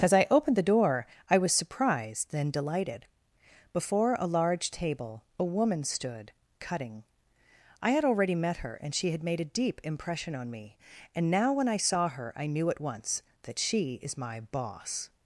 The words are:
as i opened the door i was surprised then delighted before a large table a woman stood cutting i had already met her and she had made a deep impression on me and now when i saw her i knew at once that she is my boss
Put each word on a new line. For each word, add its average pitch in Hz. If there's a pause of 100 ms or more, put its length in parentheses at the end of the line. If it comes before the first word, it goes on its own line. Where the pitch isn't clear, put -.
as 180
i 190
opened 277
the 196
door 175 (240)
i 190
was 185
surprised 139
then 147
delighted 147 (680)
before 208
a -
large 170
table 123 (180)
a 185
woman 180
stood 113 (280)
cutting 117 (800)
i 214
had 302
already 202
met 170
her 113
and 147
she 180
had 160
made 170
a 165
deep 220
impression 156
on 123
me 107 (380)
and 170
now 214
when 277
i 220
saw 175
her 127
i 147
knew 156
at -
once 123 (220)
that -
she 143
is -
my 117
boss - (140)